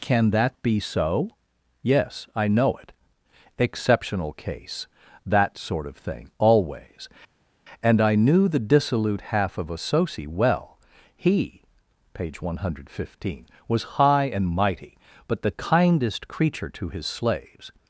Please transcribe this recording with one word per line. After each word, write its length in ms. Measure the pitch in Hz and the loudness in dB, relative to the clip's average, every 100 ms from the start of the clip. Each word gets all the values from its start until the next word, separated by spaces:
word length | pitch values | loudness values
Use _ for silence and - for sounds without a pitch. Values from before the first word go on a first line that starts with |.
"Can 300 | - 120 110 | 0 2 4
that 280 | 107 127 _ | 2 0 _
be 160 | 123 107 | -2 -2
so?" 560 | - 98 80 98 202 _ _ _ _ _ | -2 -2 0 0 -4 _ _ _ _ _
"Yes, 440 | 117 135 - - - | 0 0 0 -10 -10
I 140 | 113 107 | -2 0
know 300 | 107 127 - | 2 2 -2
it. 160 | - _ _ _ _ _ _ - | -14 _ _ _ _ _ _ -2
Exceptional 720 | 123 - - 120 - 98 78 | -2 -2 0 0 0 -6 -6
case, 560 | - - 85 - - - _ _ - - | -8 -10 -10 -12 -16 -16 _ _ -16 0
that 320 | 101 101 - | 2 2 -2
sort 280 | - 82 71 | -6 -6 -6
of 120 | - | -10
thing, 340 | - 62 65 _ | -10 -10 -14 _
always. 720 | 107 117 80 64 - _ - - - _ _ _ - - | 4 6 2 -8 -16 _ -20 -20 -20 _ _ _ -20 -2
And 180 | 117 113 | 2 4
I 140 | 110 | 4
knew 340 | 107 117 180 196 | 4 6 4 4
the 100 | 151 | 0
dissolute 600 | 107 147 - 117 107 101 | 4 2 4 -2 0 -4
half 380 | - 107 98 - | -2 -2 -2 -4
of 80 | 80 | -8
Associ 600 | 82 - 151 180 - 73 | -8 -2 0 0 -6 -8
well. 540 | 85 123 98 - _ _ _ _ | 0 0 0 -4 _ _ _ _
He 520 | _ 175 196 120 - _ _ _ _ _ | _ 2 2 -2 -8 _ _ _ _ _
Page 260 | - 85 - | -8 -8 -6
one 160 | 87 80 | -6 -4
hundred 320 | 90 78 69 | -4 -6 -10
fifteen 560 | - - _ 98 - - _ - | -10 -10 _ -8 -8 -16 _ -4
was 320 | 117 - - | -4 -4 2
high 300 | 139 143 139 | 4 4 0
and 180 | 101 90 | -2 -2
mighty, 480 | 87 101 87 69 _ _ - - | 0 0 -2 -14 _ _ -20 -6
but 160 | 113 | -2
the 80 | 107 | -2
kindest 760 | - - 165 180 165 120 - - | -4 0 2 4 4 0 -4 -14
creature 440 | - 156 - 73 | -2 -2 -2 -10
to 180 | - 87 | -8 -8
his 160 | 82 | -6
slaves. 680 | 76 - 117 82 - _ - _ | -8 -4 -2 -2 -8 _ -20 _